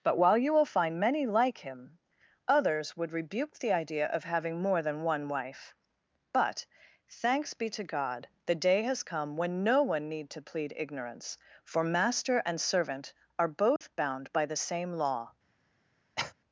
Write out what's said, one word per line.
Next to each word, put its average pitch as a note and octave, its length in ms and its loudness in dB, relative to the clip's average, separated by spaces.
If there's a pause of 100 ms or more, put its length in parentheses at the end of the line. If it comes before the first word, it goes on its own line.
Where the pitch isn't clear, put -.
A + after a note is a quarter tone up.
But - 140 2
while F3 180 8
you B3+ 160 2
will D4+ 140 6
find E3 340 0
many C4 280 2
like A#3 320 2
him, C3 400 -14 (480)
others G3 500 2
would E3 140 -4
rebuke E3 480 -4
the A#3 120 0
idea D#3+ 360 0
of E3+ 160 -2
having E3 360 -2
more F#3 220 2
than D3+ 220 -2
one D3+ 260 0
wife. C3+ 460 -6 (580)
But, - 320 0 (420)
thanks C4+ 460 0
be A3+ 160 -4
to G#3 140 -6
God, C3+ 440 -4 (200)
the F3 80 4
day F#3 260 4
has B3+ 220 -2
come D3+ 340 -4
when F3+ 260 0
no B3+ 200 4
one D#3 260 0
need D#3 220 -8
to D3+ 100 -10
plead D3 340 -6
ignorance, B2+ 600 -8 (260)
for - 200 0
master G3+ 640 2
and E3+ 120 -2
servant C#3+ 540 -2 (240)
are E3+ 100 2
both G#3 480 0
bound C3+ 380 -2
by D#3 140 2
the D3+ 80 -4
same F3 380 -4
law. C3+ 400 -2 (1200)